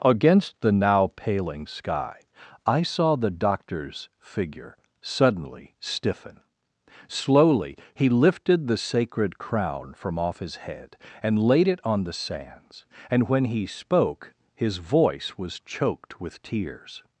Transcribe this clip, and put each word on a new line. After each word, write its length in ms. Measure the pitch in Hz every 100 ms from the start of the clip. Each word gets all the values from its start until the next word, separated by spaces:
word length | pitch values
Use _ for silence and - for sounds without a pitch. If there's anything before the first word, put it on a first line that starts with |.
Against 580 | 127 113 151 196 - _
the 100 | 113
now 400 | 101 101 101 95
paling 520 | - - 98 87 73 76
sky 540 | - - 76 65 - _ _ - -
I 160 | - 139
saw 340 | 170 - 160
the 140 | 143 110
Doctor's 800 | 85 104 98 - 87 69 - - _
figure 560 | - - 85 71 - - _ _
suddenly 760 | - - 135 95 69 67 69 _
stiffen. 600 | - - 113 90 - - _ _ _ _ _ - -
Slowly 680 | - - 135 165 127 71 67 -
he 160 | - 135
lifted 580 | 120 127 - - 175 135
the 100 | 113
Sacred 600 | - 120 120 - 101 -
Crown 560 | - 110 87 69 71
from 240 | - 95 85
off 220 | 87 -
his 160 | 85
head 420 | - - 76 64 - - -
and 160 | 110 107
laid 300 | 113 143 185
it 120 | 180
on 200 | 113 104
the 100 | 87
sands. 720 | - - 76 67 - _ - _ - -
And 180 | 123 117
when 160 | 131
he 220 | 123 113 95
spoke 680 | - - 180 95 73 - _ _
his 220 | _ 113 90
voice 600 | 82 156 127 69 - -
was 220 | 90 -
choked 600 | - - 135 85 - -
with 220 | 85 -
tears. 640 | - 113 80 62 - - _ _